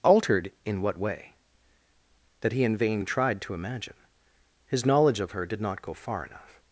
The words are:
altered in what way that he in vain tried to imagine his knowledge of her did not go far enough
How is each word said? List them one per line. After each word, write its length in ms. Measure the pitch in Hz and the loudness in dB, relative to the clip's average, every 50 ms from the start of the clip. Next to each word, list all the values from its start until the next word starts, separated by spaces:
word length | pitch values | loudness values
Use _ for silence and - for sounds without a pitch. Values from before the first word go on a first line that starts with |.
| - | 8
altered 480 | 147 196 220 214 - 107 92 85 98 _ _ _ | 6 6 6 6 2 0 0 0 -6 _ _ _
in 160 | 110 104 95 | -6 -4 -2
what 180 | 92 104 80 | -2 -4 -4
way 360 | 82 98 107 90 - - - _ _ _ _ _ _ _ _ _ _ _ _ _ _ _ _ _ _ _ _ _ _ | -2 -4 -6 -6 -8 -12 -20 _ _ _ _ _ _ _ _ _ _ _ _ _ _ _ _ _ _ _ _ _ _
that 140 | - 110 117 | -4 -2 0
he 100 | 131 131 | 2 0
in 140 | 113 110 | 0 2
vain 260 | 101 117 107 110 104 95 | 2 0 0 0 -2 -4
tried 380 | - - 131 131 131 107 98 | -2 -2 0 0 0 -2 -4
to 120 | - - 101 | -6 -10 -8
imagine 440 | 85 87 104 131 117 - - - _ _ _ _ _ _ _ _ _ _ _ _ _ _ | -8 -8 -8 -8 -10 -12 -14 -16 _ _ _ _ _ _ _ _ _ _ _ _ _ _
his 180 | _ - 127 117 | _ -4 0 4
knowledge 340 | 127 135 147 156 147 117 101 | 4 6 6 6 4 4 2
of 120 | 98 87 | -4 -6
her 120 | - 95 90 | -6 -8 -6
did 160 | 85 110 101 | -6 -6 -6
not 220 | 110 101 95 - | -4 -6 -6 -8
go 100 | - - | -10 -12
far 320 | - - - 127 110 87 69 | -12 -10 -8 -8 -8 -8 -8
enough 380 | - - - - - - _ _ _ | -12 -16 -20 -20 -20 -20 _ _ _